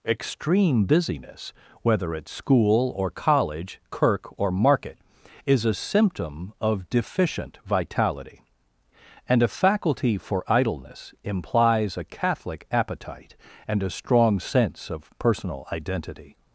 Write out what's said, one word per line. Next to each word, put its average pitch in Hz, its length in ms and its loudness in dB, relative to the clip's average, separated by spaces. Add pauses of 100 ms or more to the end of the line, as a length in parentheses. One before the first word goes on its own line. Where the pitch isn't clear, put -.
Extreme 139 800 0
busyness, 98 680 -2 (300)
whether 92 320 0
at 78 120 -8
school 120 720 2
or 95 140 -2
college, 98 800 -2
kirk - 480 0
or 101 120 0
market, 107 460 2 (480)
is 123 220 2
a 110 80 2
symptom 92 840 -2
of 107 300 -2
deficient - 800 -2
vitality; 92 760 -2 (880)
and 123 140 4
a 117 60 4
faculty 156 680 0
for 95 320 -4
idleness 110 640 -2 (100)
implies 110 760 0
a 85 60 -6
catholic - 680 -6
appetite - 680 -4 (320)
and 104 140 0
a 95 80 -2
strong 113 500 2
sense - 480 -2
of 80 300 -10
personal 87 520 0
identity. 82 680 -6 (160)